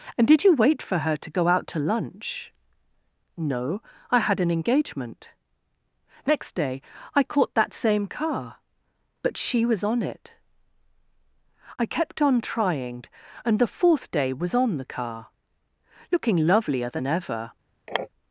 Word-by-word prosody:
"And 235 Hz, -2 st, +5 dB
did 305 Hz, -1 st, +8 dB
you 390 Hz, -3 st, +9 dB
wait 280 Hz, +2 st, +4 dB
for 185 Hz, -, -1 dB
her 155 Hz, 0 st, 0 dB
to 160 Hz, -, -10 dB
go 170 Hz, +2 st, 0 dB
out 180 Hz, +1 st, +3 dB
to 165 Hz, -, -4 dB
lunch?" 205 Hz, +5 st, -4 dB, 0.8 s
"No, 150 Hz, -, -3 dB, 0.3 s
I 245 Hz, -, +5 dB
had 205 Hz, -3 st, +1 dB
an 175 Hz, -2 st, +2 dB
engagement. 235 Hz, -, -1 dB, 0.9 s
Next 305 Hz, 0 st, 0 dB
day 135 Hz, -6 st, -3 dB, 0.3 s
I 285 Hz, -, +6 dB
caught 280 Hz, +1 st, +1 dB
that 220 Hz, -2 st, +2 dB
same 210 Hz, -2 st, +1 dB
car, 315 Hz, +9 st, -5 dB, 0.7 s
but -, -, -1 dB
she 235 Hz, -3 st, +2 dB
was 230 Hz, -5 st, 0 dB
on 225 Hz, +3 st, +1 dB
it. -, -, -8 dB, 1.4 s
I 235 Hz, -, +2 dB
kept 325 Hz, +6 st, -3 dB
on 270 Hz, -5 st, +4 dB
trying 140 Hz, -, -2 dB, 0.4 s
and 225 Hz, -2 st, +2 dB
the 245 Hz, -1 st, +3 dB
fourth 345 Hz, -4 st, +2 dB
day 135 Hz, -5 st, 0 dB
was 175 Hz, -, -3 dB
on 245 Hz, -7 st, +2 dB
the 130 Hz, -, -6 dB
car, 115 Hz, -3 st, -8 dB, 0.8 s
looking 240 Hz, -, +2 dB
lovelier 155 Hz, -, +2 dB
than 130 Hz, -, -5 dB
ever. 135 Hz, -8 st, -3 dB
200 Hz, 145 wpm, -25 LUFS, 150-245 Hz, 1.4 s, you